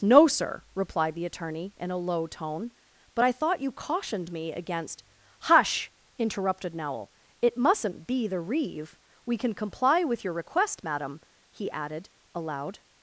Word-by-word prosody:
"No, 265 +9 +11
sir," 295 -2 +4
replied 165 -4 -1
the 170 +2 -5
attorney, 170 +2 -7
in 175 +1 -6
a 180 - -2
low 175 -2 -1
tone; 160 +7 -7 0.4
"but 235 - +3
I 250 +1 +6
thought 315 +8 0
you 275 0 -2
cautioned 230 - -4
me 165 -1 -6
against" 170 -1 -5 0.4
"Hush!" - - +6 0.3
interrupted 190 -6 -1
Nowell; 150 -4 -6 0.3
"it 240 0 +3
mustn't 240 - +3
be 250 -3 0
the 190 -3 -3
reeve. 175 - -4 0.3
We 240 -1 0
can 230 -2 -1
comply 260 - +3
with 240 -6 -2
your 185 -3 -3
request, 365 - 0
madam," 145 -1 -5 0.3
he 205 - -6
added, 155 +4 -7 0.2
aloud. 160 +1 -6
185 Hz, 155 wpm, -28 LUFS, 165-245 Hz, 0.4 s, No